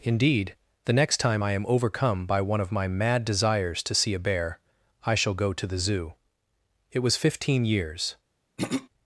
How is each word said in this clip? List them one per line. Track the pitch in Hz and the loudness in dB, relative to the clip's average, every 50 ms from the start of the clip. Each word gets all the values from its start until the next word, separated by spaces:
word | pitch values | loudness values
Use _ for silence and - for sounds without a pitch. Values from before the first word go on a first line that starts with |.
| - | 0
Indeed, | 123 117 110 127 151 143 107 98 92 - _ _ _ _ _ _ | 0 2 4 4 4 4 2 0 -4 -8 _ _ _ _ _ _
the | - 117 | 2 2
next | 131 151 - - | 2 4 2 0
time | - - 123 110 104 | 0 2 0 2 2
I | 101 101 | 0 0
am | 101 98 104 | 0 -2 0
overcome | 117 123 123 123 110 - - 139 123 101 92 90 | 2 2 2 2 0 0 0 0 0 0 0 0
by | 92 101 98 | 0 0 0
one | 98 98 107 104 | 2 0 0 0
of | 98 92 | 0 0
my | 107 101 95 | -2 -2 0
mad | 95 92 95 107 117 123 123 113 | 0 0 0 0 2 0 0 0
desires | 113 104 90 117 110 110 104 92 87 82 - - | 0 0 2 2 2 2 2 0 -2 -4 -6 -6
to | - 107 | -2 -2
see | - - 113 98 | 0 0 0 -2
a | 92 | -2
bear, | 90 101 98 87 85 82 85 _ _ _ _ _ _ _ _ _ - | -2 -2 0 0 -2 -4 -6 _ _ _ _ _ _ _ _ _ -2
I | 117 113 | 0 0
shall | 107 - 110 98 | 2 0 -2 0
go | 92 104 98 | 0 0 -2
to | 92 - - | -2 -4 -6
the | 92 95 | -4 -4
zoo. | 92 90 101 104 92 85 80 - _ _ _ _ _ _ _ _ _ _ _ _ _ _ _ | -2 0 0 -2 -2 -4 -6 -12 _ _ _ _ _ _ _ _ _ _ _ _ _ _ _
It | - 127 | -4 0
was | 123 120 - | 2 2 0
fifteen | - - 156 - - - - 139 127 120 | 2 0 0 0 0 -2 0 2 2 2
years | 110 107 101 87 78 80 90 - - - _ _ _ _ _ _ _ _ - - - - 269 - _ _ _ _ | 2 2 0 0 -4 -6 -6 -8 -8 -8 _ _ _ _ _ _ _ _ -8 -4 -4 -4 -6 -6 _ _ _ _